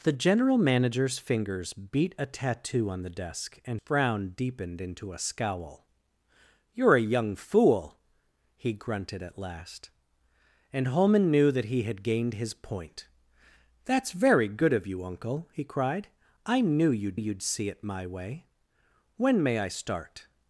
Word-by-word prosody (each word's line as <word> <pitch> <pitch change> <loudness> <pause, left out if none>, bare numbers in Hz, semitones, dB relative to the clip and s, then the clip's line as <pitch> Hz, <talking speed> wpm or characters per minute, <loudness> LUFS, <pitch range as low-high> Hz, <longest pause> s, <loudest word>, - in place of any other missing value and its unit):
The 160 - +3
general 215 - +4
manager's 130 - +3
fingers 100 -10 -3
beat 140 - -2
a 140 - -2
tattoo 120 -4 -3
on 90 -1 -7
the 90 - -8
desk 85 -1 -8
and 120 -3 -6
frown 110 -6 0
deepened 95 -8 -6
into 90 +2 -9
a 85 - -13
scowl." 90 - -5 0.9
You're 245 - +7
a 110 -2 0
young 110 -6 0
fool," - - +4 0.6
he 115 - -3
grunted 100 -3 -7
at 90 +2 -13
last. 90 -2 -12 0.8
And 130 -1 -1
Holman 190 +4 +5
knew 145 -1 +6
that 125 -3 -1
he 125 +2 -1
had 105 -3 -6
gained 115 +1 0
his 110 +1 -5
point." 90 -9 -11 0.8
That's 260 0 +1
very 195 - +5
good 120 +11 +2
of - - +1
you, 95 -2 -7
uncle," 115 - -7
he 150 - -5
cried." 140 +9 -3 0.4
I 245 +3 +3
knew 165 - +4
you'd 105 -3 -3
you'd 105 -3 -5
see 105 -3 -1
it 100 - -11
my 95 -3 -7
way. 95 - -10 0.7
When 250 - +4
may 120 -5 +2
I 100 -3 -2
start - - -8
115 Hz, 155 wpm, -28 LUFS, 95-145 Hz, 0.9 s, You're